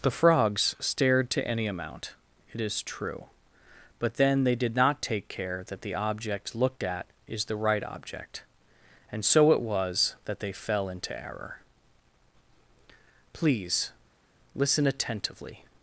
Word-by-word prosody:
The 135 - +3
frogs 115 -10 +4
stared 130 -1 +3
to - - 0
any 115 -2 -1
amount, 90 -5 -8 0.4
it 115 - -10
is 110 -2 -1
true; - - -7 0.7
but 120 -1 -2
then 135 0 +4
they 125 -1 +3
did 120 -1 -2
not 130 +3 +4
take 110 -6 -3
care 95 -1 -6
that - - -10
the - - -5
object 105 0 -4
looked 130 +2 0
at 90 -1 -4 0.2
is 110 -1 -3
the 110 - -4
right 110 -1 +1
object, - - -11 0.7
and 110 - -6
so 155 +6 +8
it - - +4
was 95 -6 +1
that - - -6
they 100 - -5
fell 100 0 -3
into 90 0 -7
error. - - -11 1.7
Please, 110 - +1 0.6
listen 140 +1 +3
attentively. 125 -6 -4
110 Hz, 140 wpm, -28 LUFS, 100-130 Hz, 1.7 s, so